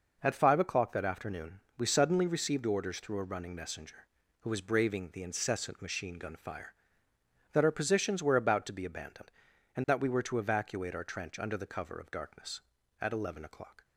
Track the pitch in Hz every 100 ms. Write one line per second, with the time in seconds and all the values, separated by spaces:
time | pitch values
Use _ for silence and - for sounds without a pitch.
0 | _ _ 135 - 139 151 - 127 117 101
1 | 95 92 110 92 80 95 _ - 120 -
2 | 143 180 180 170 - 143 117 101 92 87
3 | - 101 95 95 87 87 80 - 78 -
4 | _ _ _ _ 117 110 92 113 113 98
5 | 87 92 90 - - 113 - - 95 -
6 | 95 87 82 80 - 76 - _ _ _
7 | _ _ _ _ _ 151 156 151 147 190
8 | - 190 147 127 113 107 - 98 90 80
9 | 71 - - _ _ _ _ - 131 131
10 | 131 123 120 120 104 107 - 98 90 87
11 | 87 - 82 - - 101 98 - 87 82
12 | 82 85 73 - - - _ _ _ _
13 | 110 110 95 78 78 - - - _